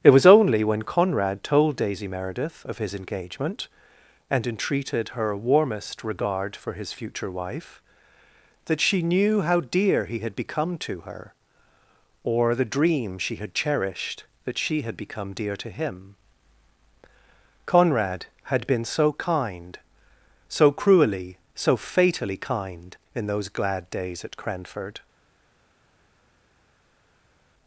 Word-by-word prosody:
It - - +11
was 135 +4 +9
only 190 - +10
when 110 0 0
Conrad 105 - 0
told 150 0 +4
Daisy 100 -2 -3
Meredith 95 - -6
of - - -8
his 105 -3 -4
engagement, 95 -2 -6 0.6
and 130 -3 +1
entreated 120 +1 -2
her 110 -4 -2
warmest 120 -1 0
regard 100 -2 -3
for - - -8
his - - -8
future - - -7
wife, 90 0 -8 0.9
that 160 -1 0
she 190 -4 +4
knew 200 +5 +3
how 175 0 +3
dear 185 +3 +2
he 115 - -5
had 115 +1 -6
become 165 +3 -3
to 90 - -6
her, - - -14 0.9
or 120 0 +2
the 130 +1 +1
dream 130 - 0
she - - -2
had 105 - -10
cherished 115 - -2 0.2
that - - -6
she 155 -1 0
had 115 -4 -7
become 100 -2 -8
dear 100 0 -4
to - - -9
him, 100 - -7 1.5
Conrad 115 - +4 0.2
had - - -1
been 125 -4 +1
so 150 +5 +2
kind, 110 - -3 0.7
so 150 -2 +6
cruelly, 105 - +4 0.2
so - - +2
fatally 175 - +1
kind 95 -8 -6 0.2
in 115 -4 -4
those 105 -2 -3
glad 95 -3 -3
days 90 -2 -6
at - - -11
Cranford. 90 -1 -8
115 Hz, 130 wpm, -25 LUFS, 95-150 Hz, 1.5 s, It